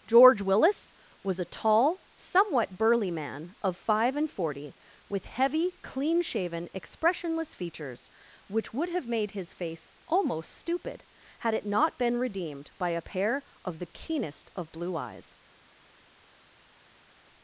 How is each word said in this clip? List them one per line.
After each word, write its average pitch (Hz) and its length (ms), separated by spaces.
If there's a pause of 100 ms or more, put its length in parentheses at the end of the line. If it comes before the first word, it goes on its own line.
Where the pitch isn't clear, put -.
George 233 340
Willis 208 520 (300)
was 190 160
a 180 60
tall, 233 680
somewhat 339 640
burly 220 340
man 156 500
of 185 160
five 226 380
and 294 140
forty, 147 460 (320)
with 202 180
heavy, 302 580
clean 320 380
shaven, 175 520
expressionless 330 800
features 147 560 (380)
which 214 260
would 302 160
have 330 180
made 220 240
his 190 220
face 165 380 (160)
almost 262 480
stupid, - 500 (340)
had 226 140
it 220 120
not 208 340
been 240 180
redeemed 185 600
by 180 120
a 170 120
pair 220 420 (200)
of 165 160
the 185 60
keenest - 720
of 165 160
blue 170 260
eyes. 107 380 (2000)